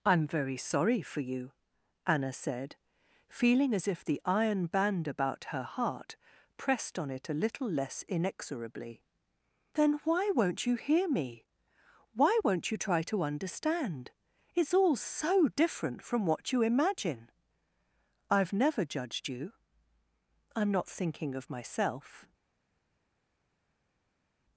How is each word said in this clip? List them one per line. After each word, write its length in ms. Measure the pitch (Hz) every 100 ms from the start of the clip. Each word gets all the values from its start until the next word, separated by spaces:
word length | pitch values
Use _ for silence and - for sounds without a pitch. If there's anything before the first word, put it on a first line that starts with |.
"I'm 220 | 214 175
very 320 | 151 160 135 131
sorry 440 | - 143 180 240
for 200 | 143 151
you," 300 | 127 127 127 _ _ _ _ _ -
Anna 260 | 151 135
said, 420 | - - 123 139 - _ _ _ _ _
feeling 440 | - 240 247 277
as 140 | 202 202
if 160 | 175
the 180 | - 147
iron 400 | - 196 220 202
band 420 | 175 196 208 190 156
about 460 | 135 135 - -
her 100 | 143
heart 520 | 123 - 226 123 - - _ - _ -
pressed 400 | - 262 - -
on 140 | 143
it 180 | 131 -
a 80 | 151
little 320 | 220 - 247
less 320 | 151 131 -
inexorably. 1000 | - 175 175 - - 127 113 - 117 117 _ _ _ _ _ _ _
"Then 260 | - 302 294
why 280 | 320 339 415
won't 320 | 320 185 185
you 100 | 247
hear 320 | 240 - 320 381
me? 380 | 226 127 117 _ _ _ _ _ _ _
Why 260 | 214 302 466
won't 280 | 240 185 -
you 60 | 214
try 260 | - 170
to 180 | 165 214
understand? 880 | 147 147 185 - 302 339 240 139 123 _ _ _ _
It's 180 | - 330
all 220 | 370 381
so 520 | 262 - - 311 392 277
different 520 | - 330 - 139 123
from 240 | - 240
what 260 | 185 156 -
you 120 | 254
imagine!" 680 | 226 240 339 403 190 117 117 _ _ _ _ _ _ _ _ _ _
"I've 240 | 202 185
never 320 | 196 285 294
judged 440 | 156 139 123 - -
you." 240 | 123 170 _ _ _ _ _ _ _ _ _ _
"I'm 160 | - 208
not 180 | 196 -
thinking 460 | - 175 - 147
of 140 | 131 -
myself. 800 | 123 - - 185 123 - - - _ _ _ _ _ _ _ _ _ _ _ _ _ _ _ _ _ _ _ _ _ _